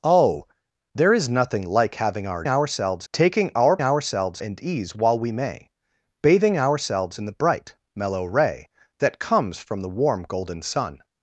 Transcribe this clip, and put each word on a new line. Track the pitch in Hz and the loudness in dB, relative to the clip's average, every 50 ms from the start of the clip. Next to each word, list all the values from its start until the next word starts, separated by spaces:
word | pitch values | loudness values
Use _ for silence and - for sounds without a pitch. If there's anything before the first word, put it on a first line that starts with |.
| - | 4
"Oh! | 156 180 180 151 107 82 76 - _ _ _ _ _ _ _ _ _ _ | 6 6 6 6 4 2 -2 -10 _ _ _ _ _ _ _ _ _ _
there | 120 156 190 226 | 2 4 4 4
is | 233 151 120 | 2 2 0
nothing | 120 127 123 - - 104 92 | 2 0 0 0 -2 -4 -4
like | 87 95 113 117 104 - | 0 2 2 2 2 0
having | - 113 107 95 104 98 | -2 -2 -2 -2 -2 -6
our | 98 90 85 82 | -6 -6 -4 -4
ourselves | 139 131 139 151 143 - - 101 95 95 87 - - | -2 0 0 -2 -2 -4 -4 -4 -4 -4 -6 -8 -10
Taking | - - 160 180 175 226 196 - _ | 0 2 2 2 4 0 -2 0 _
our | 117 120 143 185 185 | 4 4 4 4 4
ourselves | 139 131 143 151 143 - - 98 95 92 87 | 2 0 0 0 -2 -4 -4 -2 -2 -4 -6
and | - - 107 98 - | -8 -10 -10 -10 -8
ease | - 175 180 127 95 85 - | -6 -6 -4 -4 -6 -6 -4
while | 107 110 113 120 117 | 0 2 2 2 2
we | 117 117 | -2 -4
may | 110 117 139 117 78 - - _ _ _ _ _ _ _ _ _ _ _ - | -4 -4 -6 -6 -8 -12 -18 _ _ _ _ _ _ _ _ _ _ _ 4
Bathing | 147 175 196 208 214 202 | 6 6 6 4 2 2
ourselves | 151 131 135 147 143 - - 107 95 95 87 - - | 2 2 2 0 0 -2 -2 -2 -2 -2 -4 -6 -10
in | 104 | -10
the | 104 | -10
bright, | 101 _ 151 170 135 - _ - _ _ _ _ _ | -4 _ 0 0 0 0 _ -18 _ _ _ _ _
mellow | 101 101 98 95 92 90 | -4 -4 -2 -2 -4 -4
ray | 87 98 135 151 110 73 64 - _ _ _ _ _ _ | -2 0 0 0 0 -2 -8 -14 _ _ _ _ _ _
That | _ - 233 - _ | _ -2 -2 -2 _
comes | - - 226 214 135 95 80 - | -4 0 0 0 0 -2 -8 -12
from | - _ 110 98 | -10 _ -8 -6
the | 95 92 | -6 -8
warm, | 92 107 139 151 117 95 85 | -4 -2 0 0 0 -2 -6
golden | - 98 92 95 90 87 82 - | -6 -6 -6 -6 -6 -10 -10 -10
sun! | - - 147 123 85 71 69 _ _ _ _ | -6 -4 -4 -4 -4 -8 -14 _ _ _ _